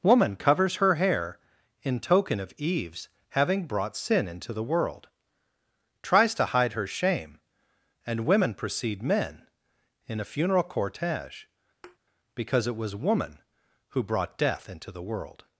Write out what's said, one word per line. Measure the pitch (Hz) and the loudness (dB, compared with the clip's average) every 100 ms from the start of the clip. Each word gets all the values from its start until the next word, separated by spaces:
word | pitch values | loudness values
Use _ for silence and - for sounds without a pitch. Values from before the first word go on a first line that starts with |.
Woman | 180 247 139 | 6 6 4
covers | 101 - 151 185 - | 2 4 4 2 2
her | 196 | 2
hair | 156 190 107 85 - _ _ _ _ | 4 2 0 -4 -10 _ _ _ _
in | 139 123 | -4 -4
token | - 185 - 104 | 2 2 4 -4
of | 95 - | -4 -6
Eve's | 147 180 85 82 - _ _ | -4 -2 -4 -10 -16 _ _
having | 139 143 196 165 | 0 2 0 0
brought | 104 104 | -2 -2
sin | - - 214 95 | -6 0 0 0
into | 85 - | -8 -8
the | 107 | -6
world; | 117 170 110 71 - _ _ _ _ _ _ _ _ _ | -2 0 -2 -6 -20 _ _ _ _ _ _ _ _ _
tries | - 185 220 | 2 4 4
to | - 117 | 2 2
hide | 123 123 | 2 2
her | 101 98 | 0 -6
shame; | - 185 151 78 76 _ _ _ _ _ _ | -2 0 0 -6 -18 _ _ _ _ _ _
and | - 117 | -6 -2
women | 113 208 151 | 2 2 2
precede | 104 104 - 117 98 | -2 -6 -4 -4 -4
men | 123 208 87 73 _ _ _ _ _ _ - | -2 0 -2 -8 _ _ _ _ _ _ -8
in | 110 | -6
a | |
funeral | 104 139 180 185 | -6 -2 2 2
cortege, | 180 123 98 - 175 127 69 - - _ _ _ - _ _ _ _ - | 0 -2 -4 -4 -4 -4 -8 -16 -20 _ _ _ -20 _ _ _ _ -8
because | 113 127 113 | 0 2 2
it | 110 | -4
was | 110 | -4
woman | 101 147 220 76 76 _ _ _ _ _ | -2 0 0 -2 -10 _ _ _ _ _
who | 135 | -4
brought | 101 110 87 - | 0 0 -2 0
death | 143 85 - | -2 -2 -10
into | 85 - | -14 -12
the | 87 | -10
world. | 92 107 76 - _ | -6 -6 -6 -12 _